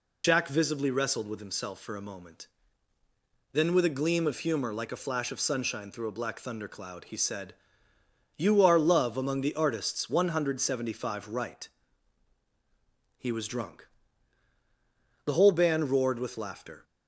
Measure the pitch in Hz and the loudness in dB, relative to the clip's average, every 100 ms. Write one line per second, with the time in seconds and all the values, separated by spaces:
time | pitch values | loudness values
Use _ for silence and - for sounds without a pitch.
0 | _ _ - 170 170 139 151 147 139 127 | _ _ 2 2 2 -2 0 0 0 0
1 | 135 123 104 104 101 - 107 95 - 104 | 0 -2 -6 -8 -8 -6 -8 -10 -10 -10
2 | 101 95 87 82 - _ _ _ _ _ | -10 -14 -18 -20 -20 _ _ _ _ _
3 | _ _ _ _ _ 139 165 180 170 135 | _ _ _ _ _ -2 2 2 2 0
4 | 160 170 160 127 165 160 120 107 117 120 | 0 2 0 -2 -2 -2 -2 -4 -6 -6
5 | - 123 120 123 - 135 123 113 101 117 | -4 -4 -4 -4 -2 -2 -4 -6 -10 -8
6 | 113 104 117 - 131 113 104 - 92 87 | -6 -4 -6 -6 -8 -8 -10 -10 -12 -14
7 | - 104 - 104 95 - _ _ _ _ | -12 -4 -4 -4 -10 -16 _ _ _ _
8 | _ _ _ - 180 208 185 170 156 170 | _ _ _ 0 4 6 8 6 6 4
9 | 123 117 131 135 139 156 156 110 - - | 4 0 -2 0 -2 0 0 0 -4 -6
10 | - 151 180 160 143 135 - 123 117 107 | -2 0 2 0 0 0 -2 -2 -4 -4
11 | 120 104 104 117 107 - - _ _ _ | -6 -6 -6 -4 -4 -8 -18 _ _ _
12 | _ _ _ _ _ _ _ _ _ _ | _ _ _ _ _ _ _ _ _ _
13 | _ _ 127 113 110 123 98 - - _ | _ _ -4 -4 -4 -6 -8 -12 -20 _
14 | _ _ _ _ _ _ _ _ _ _ | _ _ _ _ _ _ _ _ _ _
15 | _ _ - 143 202 165 175 160 143 135 | _ _ -2 8 8 8 4 4 4 4
16 | 131 117 123 - 101 92 - 78 _ _ | 4 0 -4 -6 -8 -8 -14 -18 _ _